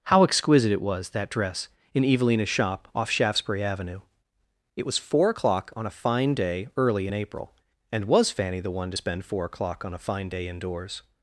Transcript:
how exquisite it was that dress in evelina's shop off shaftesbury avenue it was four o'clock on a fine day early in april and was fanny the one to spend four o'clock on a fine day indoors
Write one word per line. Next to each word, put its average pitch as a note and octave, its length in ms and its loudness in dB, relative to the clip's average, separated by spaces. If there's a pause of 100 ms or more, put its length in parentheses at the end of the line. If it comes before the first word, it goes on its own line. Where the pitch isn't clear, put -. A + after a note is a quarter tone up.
how F#3+ 200 6
exquisite C#3 480 4
it G2 100 0
was F#2 280 -4
that G2+ 200 -6
dress G2 380 -4 (260)
in C3+ 100 2
evelina's A#2+ 460 4
shop F#2+ 460 0
off A2 140 -2
shaftesbury G#2+ 540 0
avenue F#2+ 380 -4 (760)
it - 120 -4
was C#3 120 -4
four E3 320 2
o'clock G2+ 460 0
on A2 120 -6
a G2 40 -4
fine B2+ 440 0
day F#2 420 -2
early G#2+ 320 0
in G2 60 -4
april - 420 -8 (360)
and A2 140 -2
was B2+ 260 4
fanny F#2 300 -2
the F#2 100 -4
one F#2 200 -4
to - 60 -6
spend F2+ 300 -4
four F#2+ 200 -4
o'clock F2 400 -6
on F#2 100 -8
a F2+ 40 -10
fine G2 300 -6
day F2+ 200 -6
indoors F2+ 560 -8 (180)